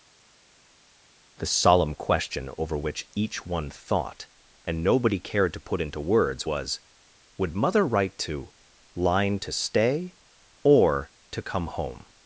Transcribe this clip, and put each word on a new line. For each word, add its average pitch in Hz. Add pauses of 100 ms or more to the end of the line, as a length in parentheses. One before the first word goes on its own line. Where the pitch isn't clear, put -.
(1400)
The -
solemn 87
question 73
over 78
which 73
each -
one 82
thought - (400)
and 82
nobody 104
cared 95
to -
put 92
into 73
words 80
was, 73 (600)
Would 85
mother 175
write 98
to 73 (440)
Line 95
to 92
stay, 139 (500)
or 87 (200)
to -
come 87
home? 69 (220)